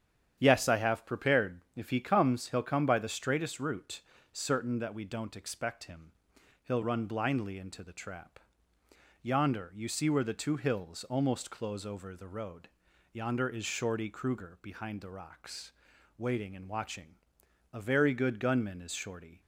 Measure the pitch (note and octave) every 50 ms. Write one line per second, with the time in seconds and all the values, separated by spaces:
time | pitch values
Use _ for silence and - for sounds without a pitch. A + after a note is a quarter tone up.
0 | _ _ _ _ _ _ _ _ A#2+ C3+ B2+ - - - A#2 G#2 A2 A2+ A#2 -
1 | - - B2 G#2+ - C#3 C#3+ B2+ G#2+ F#2 F2 F2 _ _ _ B2 A2 - C3 B2
2 | - - G3 G#3 D#3+ C3 B2 A#2+ - - - B2+ A#2 - C#3+ C#3+ D3 C3+ B2 A2+
3 | G#2 A2 - - - C3 C3+ D#3 D#3+ C3+ - - C3 D#3 B2 F2+ - - - -
4 | _ _ - - _ _ _ - - - C#3 B2+ A2+ A#2+ A#2+ A#2 A2+ A2 G#2 A2
5 | G#2+ F#2+ A#2+ A2+ A2+ G#2 - G2+ - - - _ A#2+ A#2 - - - - F2 E2
6 | D#2+ E2 _ _ _ _ _ - _ _ _ _ _ - B2+ A#2+ G#2+ A#2 A#2 A#2
7 | A2+ G2+ A2 A2 G#2+ B2+ C#3 B2+ G#2+ G2 F#2+ F#2+ F#2 F#2+ - - F2+ F2 F2 -
8 | - G#2 F#2 E2+ D#2 - _ - _ _ _ _ _ _ _ _ _ _ - _
9 | _ _ _ _ - A#2 B2+ C#3 D3 C#3+ B2 G#2 F2+ E2+ F#2 G#2 A2 A2+ - -
10 | D3+ D#3 D3+ C#3 B2+ A2+ G#2+ - - D3 D#3 C3+ A#2+ C#3+ A#2 G2+ F2+ E2 E2+ -
11 | - - B2 C3+ C#3 C3+ A#2+ - - - - - A#2 G#2+ G#2 G2+ G2 G#2 G2+ F#2+
12 | F#2 F#2+ F#2 F2 G2 F#2 F#2 A2 A2 F#2+ E2+ F2 E2 - _ _ _ _ _ _
13 | _ _ _ A2+ A2 A#2+ A#2+ A#2+ C3 B2 A#2+ A2+ G#2 - - - B2 A#2 A2+ A2
14 | A2 G#2 - - - C3 B2+ A2 F#2+ E2+ F2+ _ - G2 F2+ - A2 A2 G#2 G2+
15 | G2 F#2 F#2 F#2+ F2 D#2 - _ - - - - - - _ _ _ _ _ _
16 | _ _ _ - A2+ B2 B2 A2+ G#2 F#2+ F#2+ F#2 F#2 F#2+ G#2 A2 G2+ - - G2+
17 | E2+ D#2+ D#2 _ _ _ _ _ _ _ _ _ _ _ - A2+ G2+ A#2 C3 C#3+
18 | D3 D3 C3 A#2+ C3 C3 A#2+ G#2 A#2 B2 C3 B2+ A2 G2+ F#2 F2+ F2 E2 - -
19 | - G2+ F#2 F2 E2+ E2 E2 - _